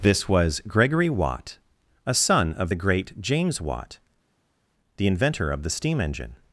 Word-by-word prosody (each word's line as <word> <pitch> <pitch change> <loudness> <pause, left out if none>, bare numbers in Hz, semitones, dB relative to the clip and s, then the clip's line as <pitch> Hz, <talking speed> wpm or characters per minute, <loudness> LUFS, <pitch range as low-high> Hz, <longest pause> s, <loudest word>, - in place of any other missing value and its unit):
This 100 -1 +3
was 85 -5 +2
Gregory 145 +11 +3
Watt, 70 - -4 0.5
a - - 0
son 80 -1 +4
of 95 +1 -4
the 100 - -1
great 95 +3 -2
James 145 - -1
Watt, 65 -7 -8 1.0
the 100 - +1
inventor 95 - 0
of 70 +1 -5
the 85 - -5
steam 155 - -1
engine. 75 -4 -6
95 Hz, 155 wpm, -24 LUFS, 80-135 Hz, 1.0 s, son